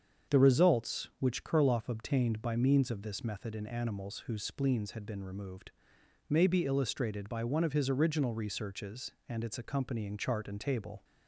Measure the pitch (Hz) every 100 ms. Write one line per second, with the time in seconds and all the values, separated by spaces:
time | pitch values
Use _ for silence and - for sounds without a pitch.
0 | _ _ _ 139 135 127 180 120 - -
1 | - _ 131 - - 160 139 117 - 113
2 | - 139 120 110 117 113 131 139 127 107
3 | 107 101 117 104 117 107 104 120 117 98
4 | 98 - - 110 - - 139 123 104 113
5 | 104 101 95 98 98 92 - _ _ _
6 | _ _ _ 151 180 180 147 139 135 -
7 | 117 104 101 113 117 151 165 147 131 131
8 | 160 156 131 113 107 - 104 95 101 113
9 | - _ - 113 113 - - 139 131 117
10 | 101 104 - 110 104 101 - 123 98 101
11 | _ _